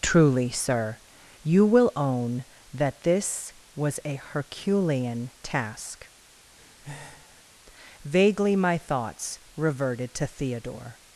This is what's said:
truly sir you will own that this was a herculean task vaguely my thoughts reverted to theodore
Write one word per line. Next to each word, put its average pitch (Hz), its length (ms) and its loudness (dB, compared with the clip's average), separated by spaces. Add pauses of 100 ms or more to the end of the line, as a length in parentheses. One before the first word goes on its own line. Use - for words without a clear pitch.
truly 131 480 4
sir 117 500 -4 (440)
you 180 220 6
will 240 300 6
own 123 480 -2 (300)
that 135 300 -2
this - 500 -2 (220)
was 147 280 -4
a 147 120 -6
herculean 135 1160 -2 (120)
task - 640 -8 (2000)
vaguely 196 520 4
my 180 220 2
thoughts - 600 -6 (180)
reverted 131 580 -2
to 147 120 -2
theodore 123 720 -8 (180)